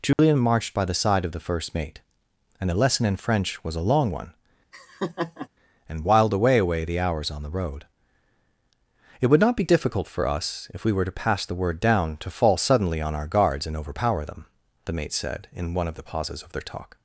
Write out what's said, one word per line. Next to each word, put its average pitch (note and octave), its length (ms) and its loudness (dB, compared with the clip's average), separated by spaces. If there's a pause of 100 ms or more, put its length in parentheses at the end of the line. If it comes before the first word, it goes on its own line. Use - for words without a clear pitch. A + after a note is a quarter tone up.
Julian D3+ 380 4
marched A#2 340 2
by G2 120 0
the F2 100 -2
side G2 300 2
of E2+ 60 -4
the E2 80 -8
first - 360 -4
mate, D2+ 260 -6 (580)
and F#2 100 -2
the E2+ 60 0
lesson B2 300 2
in G2 120 0
French - 460 -2
was E2 120 -6
a E2 120 -2
long C#3 220 2
one, C2+ 240 -8 (1500)
and D#2+ 160 -6
whiled G#2+ 280 4
away A#2 260 4
away E2+ 260 0
the E2+ 160 -2
hours D#2+ 320 -2
on D2 100 -8
the D2+ 80 -8
road. D#2+ 360 -6 (1300)
"It B2+ 60 2
would C#3+ 140 6
not A3+ 160 4
be G3+ 80 0
difficult C3 420 2
for C2 220 -2
us, - 440 -6
if - 120 -12
we A2+ 80 2
were F#2+ 120 2
to - 200 -6
pass G#2 220 0
the F2+ 100 -6
word F2 240 -2
down, F2+ 380 2
to - 120 -10
fall G2 280 4
suddenly F2+ 440 2
on D#2 140 -2
our D2+ 100 -6
guards E2 400 2
and D#2 100 -4
overpower D#2 480 -2
them," D#2 220 -12 (380)
the - 80 -4
mate D2+ 220 -4
said - 380 -6
in F2 220 -6
one F2 140 0
of D#2+ 80 -8
the - 80 -12
pauses D2+ 420 -6
of - 80 -20
their - 100 -6
talk. - 440 -14